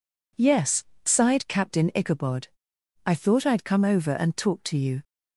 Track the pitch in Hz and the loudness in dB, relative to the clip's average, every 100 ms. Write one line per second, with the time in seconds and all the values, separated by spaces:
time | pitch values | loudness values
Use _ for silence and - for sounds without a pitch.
0 | _ _ _ - 254 269 139 - - - | _ _ _ 0 2 2 0 -4 -6 -10
1 | - - 240 269 - 196 190 165 165 - | -2 2 2 2 -2 -4 -2 0 0 0
2 | - 151 135 127 - _ _ _ _ _ | -2 -4 -2 -6 -10 _ _ _ _ _
3 | - 165 208 247 285 226 - 196 202 196 | -4 0 2 2 2 -2 0 0 2 2
4 | 156 135 165 - 208 170 - 147 135 131 | 0 -2 -2 -2 -4 -4 -4 -4 -2 -4
5 | - _ _ | -10 _ _